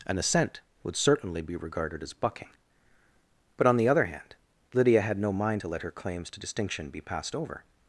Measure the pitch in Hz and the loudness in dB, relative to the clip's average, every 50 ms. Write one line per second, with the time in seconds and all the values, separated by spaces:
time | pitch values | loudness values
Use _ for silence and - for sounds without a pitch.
0 | _ - 95 92 - - - 175 151 - - - _ _ _ _ _ - 87 - | _ -2 -2 0 0 2 4 4 2 2 -2 -12 _ _ _ _ _ -6 -4 2
1 | - 143 143 - - 95 85 82 82 80 87 80 82 82 - 85 80 78 82 76 | 4 4 4 4 2 -6 -6 -6 -6 -6 -8 -8 -8 -6 -4 -4 -4 -4 -4 -8
2 | 76 - - _ - 110 - - - - - _ _ _ _ _ _ _ _ _ | -10 -12 -8 _ -4 -4 -4 -4 -18 -18 -20 _ _ _ _ _ _ _ _ _
3 | _ _ _ _ _ _ _ _ _ _ _ - 127 123 123 120 113 123 143 165 | _ _ _ _ _ _ _ _ _ _ _ 4 4 6 6 6 4 4 4 2
4 | 120 87 76 73 - _ - _ _ _ _ _ _ _ - 123 123 123 113 107 | 2 0 -4 -12 -16 _ -20 _ _ _ _ _ _ _ 2 4 6 8 6 6
5 | 98 107 104 98 104 104 98 95 104 110 110 101 - 85 82 82 - 85 _ - | 4 2 -2 0 0 -2 0 0 0 0 0 -2 -4 -4 -6 -6 -6 -8 _ -6
6 | - 98 87 87 87 - - 101 - - - - 104 95 - - 78 69 69 80 | -6 -6 -6 -6 -8 -12 -14 -12 -12 -8 -4 -4 -4 -4 -6 -8 -8 -10 -12 -12
7 | - - 92 78 - - - 135 165 - - - _ _ _ _ _ | -10 -6 -6 -6 -6 -6 -6 -6 -8 -8 -10 -14 _ _ _ _ _